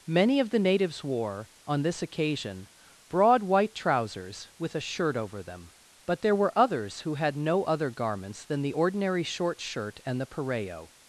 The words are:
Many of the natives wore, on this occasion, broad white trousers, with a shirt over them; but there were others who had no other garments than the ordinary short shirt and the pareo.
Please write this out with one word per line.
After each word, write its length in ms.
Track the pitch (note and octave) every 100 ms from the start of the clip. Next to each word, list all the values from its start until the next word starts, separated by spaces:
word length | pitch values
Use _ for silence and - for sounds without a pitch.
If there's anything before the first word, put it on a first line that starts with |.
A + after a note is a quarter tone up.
| -
Many 320 | E3 G#3+ C#4
of 100 | A3+
the 100 | A#3
natives 440 | F#3 G3 F#3 -
wore, 480 | C#3+ B2 A2 G2 A2 - -
on 160 | C#3+
this 180 | D#3 E3+
occasion, 680 | E3 - D3+ C#3+ G#2 F#2+ F#2+ - - - -
broad 360 | E3+ G#3+ B3
white 320 | G3 G3 G#3+
trousers, 760 | - F3 C3 A2 G2 F#2 G2 - -
with 160 | E3
a 60 | D#3
shirt 360 | - - E3
over 280 | B2 G#2+ G#2
them; 300 | F2+ F2+ F2 - - - -
but 160 | F3
there 120 | G#3+
were 220 | G3+ G3+ G3+
others 440 | B3 D3+ G2+ -
who 120 | E3
had 240 | D3 D#3 C#3+
no 260 | D#3 F#3
other 260 | F3 D#3 D3
garments 520 | A2+ A#2 G2+ G2 G#2+
than 200 | - C#3+
the 100 | C#3+
ordinary 520 | C#3+ F3 G3+ G3 F3+
short 360 | D#3+ - F3 -
shirt 400 | - - G#2+ - -
and 120 | B2+
the 80 | C3
pareo. 680 | - C3 A#2+ G2 E2+ E2 -